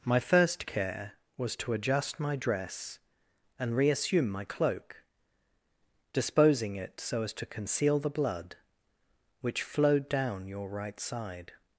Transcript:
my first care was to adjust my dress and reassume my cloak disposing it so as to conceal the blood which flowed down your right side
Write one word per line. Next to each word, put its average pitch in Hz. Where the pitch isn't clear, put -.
my 123
first 175
care 98
was 123
to -
adjust 131
my 147
dress 98
and 117
reassume 143
my 98
cloak -
disposing 127
it 92
so 117
as 107
to -
conceal 147
the 143
blood 98
which 123
flowed 147
down 117
your 98
right 101
side 92